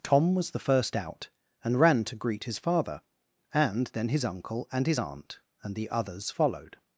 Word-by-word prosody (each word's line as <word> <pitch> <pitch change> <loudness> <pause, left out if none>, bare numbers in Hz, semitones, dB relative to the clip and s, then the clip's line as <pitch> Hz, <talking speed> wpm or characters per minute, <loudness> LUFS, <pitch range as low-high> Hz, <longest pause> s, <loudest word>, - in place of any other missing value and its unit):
Tom 160 +6 +5
was 180 -2 0
the - - -4
first 130 -4 +2
out - - -6 0.3
and 120 +2 +1
ran 155 -8 +7
to 120 - -5
greet 110 -1 -3
his 115 -5 -4
father, 170 -2 0 0.5
and 130 -5 +2
then 115 +1 -3
his 145 -1 +1
uncle 110 +3 -5
and 130 0 0
his 160 0 +2
aunt, 70 0 -7 0.2
and 100 -1 -7
the 110 0 -5
others 100 -4 -3
followed. - - -1
120 Hz, 190 wpm, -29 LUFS, 110-150 Hz, 0.5 s, ran